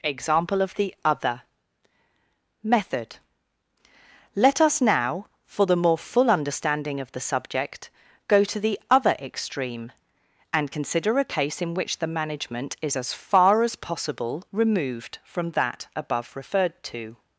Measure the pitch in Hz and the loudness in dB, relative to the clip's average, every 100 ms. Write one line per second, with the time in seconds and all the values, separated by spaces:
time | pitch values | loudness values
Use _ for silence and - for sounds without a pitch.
0 | 156 135 - 156 170 196 190 - 202 - | -6 -6 0 0 2 0 0 -2 -4 0
1 | 156 143 131 120 _ _ _ _ _ _ | 0 2 -2 -4 _ _ _ _ _ _
2 | _ _ _ _ _ _ 214 233 - 127 | _ _ _ _ _ _ 0 0 0 -6
3 | 113 - _ _ _ _ _ _ _ _ | -6 -16 _ _ _ _ _ _ _ _
4 | _ - _ - 254 - 311 - 240 147 | _ -20 _ 4 4 6 2 4 2 2
5 | 120 165 - _ _ - 190 175 175 165 | 0 -4 -10 _ _ 0 2 4 4 2
6 | - 240 262 175 143 - 156 147 147 139 | 2 2 4 2 0 -4 -2 -2 -4 -6
7 | 131 165 - 131 - 131 139 - - _ | -6 -8 -4 -4 -2 -4 -4 -10 -20 _
8 | _ _ - 202 202 208 214 214 _ 262 | _ _ 2 4 4 0 -2 -4 _ 4
9 | 214 - 135 - - - 127 117 117 _ | 4 0 -6 -10 -8 -6 -6 -6 -12 _
10 | _ _ _ _ _ 160 147 151 143 170 | _ _ _ _ _ -2 -2 -4 -2 0
11 | 196 254 269 - 147 - 170 170 - - | 0 0 0 -2 -2 -2 -4 -4 -4 -4
12 | 160 160 156 151 - 120 139 - 151 135 | -4 -4 -6 -6 -6 -6 -6 -6 -4 -4
13 | 123 - - 190 185 214 233 - - - | -6 -12 2 6 6 4 0 -4 -8 -6
14 | - - 117 147 - 196 226 208 135 117 | -6 -4 -4 -4 -6 0 2 2 0 -6
15 | - - _ - 170 151 123 - - - | -10 -16 _ -6 -2 -2 -2 -4 -10 -10
16 | 147 120 117 135 - 196 180 _ - 120 | -4 -4 -4 -14 -2 0 0 _ -12 -10
17 | 110 117 _ | -10 -14 _